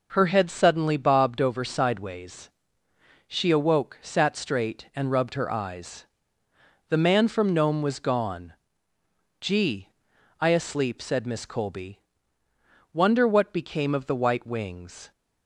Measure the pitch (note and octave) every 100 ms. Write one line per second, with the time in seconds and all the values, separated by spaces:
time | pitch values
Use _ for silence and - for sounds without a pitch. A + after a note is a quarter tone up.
0 | _ G3 F#3 G3 F3 - F3+ E3 D#3 D3+
1 | C3 C3+ C3 A#2+ C3+ A#2+ B2 - B2+ G#2+
2 | G2 F2+ F2+ - - _ _ _ _ _
3 | _ _ _ - F3+ D#3 D3+ D#3 B2 -
4 | - F3 D3+ - - C3+ A2+ - - C#3
5 | C#3 C3 B2 C3 B2 A2+ F#2+ F2+ F2 -
6 | _ _ _ _ _ _ _ _ _ D#3+
7 | E3+ G3 A3 - G#3 E3 D3+ D3+ D3 C3+
8 | C#3+ B2 A2 F2 E2+ - _ _ _ _
9 | _ _ _ _ - G3+ F#3 G2 F#2+ _
10 | _ _ _ _ E3 E3+ - D3 C3 A2+
11 | - C3 A#2 A2+ - B2 G#2 F#2 F#2 G2+
12 | _ _ _ _ _ _ _ _ _ D#3
13 | F#3+ A#3 A#3+ G#3 G3+ F3 - D#3+ C#3+ C#3+
14 | C3 C3 B2 B2 A2+ A#2 G2+ F2+ F2 -
15 | - _ _ _